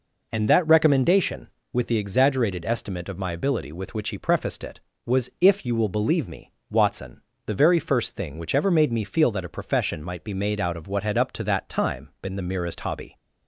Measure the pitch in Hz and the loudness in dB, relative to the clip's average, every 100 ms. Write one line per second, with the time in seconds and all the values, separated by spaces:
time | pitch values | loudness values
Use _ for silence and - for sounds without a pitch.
0 | _ _ _ 113 107 160 156 160 156 135 | _ _ _ -2 4 4 6 4 6 4
1 | 131 190 - 64 60 _ _ 123 117 113 | 4 4 2 -6 -12 _ _ -4 0 0
2 | 101 110 139 131 110 90 87 117 - 90 | 2 2 4 4 0 0 -2 -2 -2 -6
3 | 85 92 92 85 135 117 71 85 95 110 | -6 -4 -4 -2 -2 -2 -4 -8 -6 -4
4 | - 101 - 170 - - 64 - _ _ | -4 -6 0 0 0 -6 -8 -12 _ _
5 | - 131 127 _ 185 190 123 113 107 101 | 0 0 0 _ 4 4 -2 0 2 0
6 | 110 175 95 65 - _ _ 107 104 - | 0 0 -2 -10 -16 _ _ 2 2 0
7 | 64 - _ _ - 101 156 175 - 131 | -8 -14 _ _ -8 2 4 4 2 0
8 | - - 80 76 85 135 190 170 151 117 | 0 -6 -6 -6 -2 0 2 2 2 0
9 | 101 - 139 101 87 - - 131 107 85 | -2 2 2 2 -6 -10 -2 -2 -2 -4
10 | 80 90 - 95 104 101 90 85 85 98 | -6 -6 -6 -2 -2 0 -2 -4 -4 -4
11 | 104 104 131 - 101 98 _ - 156 65 | 0 0 -2 -2 -2 -2 _ -4 -2 -4
12 | 67 _ 98 95 90 92 87 - 95 73 | -12 _ -6 -4 -2 -2 -2 -4 -4 -6
13 | 60 _ _ _ | -8 _ _ _